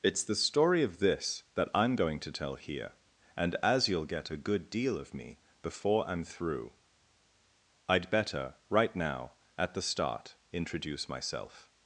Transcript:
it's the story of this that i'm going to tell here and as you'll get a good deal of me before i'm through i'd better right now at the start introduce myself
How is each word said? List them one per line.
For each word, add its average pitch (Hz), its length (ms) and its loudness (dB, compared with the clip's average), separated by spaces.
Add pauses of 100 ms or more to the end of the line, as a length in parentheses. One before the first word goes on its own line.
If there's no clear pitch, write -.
it's 98 200 2
the 107 100 -2
story 165 480 4
of 95 160 0
this - 460 2 (100)
that - 220 0
i'm 117 200 4
going 80 260 2
to 78 100 -8
tell 69 240 -4
here 64 380 -8 (440)
and 87 240 2
as 123 260 4
you'll 85 180 0
get 76 260 -6
a 78 60 -4
good 90 340 -2
deal 117 260 0
of 69 160 -10
me 62 240 -12 (240)
before 101 460 0
i'm 87 160 -2
through 71 480 -4 (1160)
i'd 92 220 2
better 78 460 0 (120)
right 107 280 4
now 69 380 -2 (260)
at 90 160 0
the 98 60 -2
start - 520 -2 (180)
introduce 80 560 -4
myself - 600 -8 (160)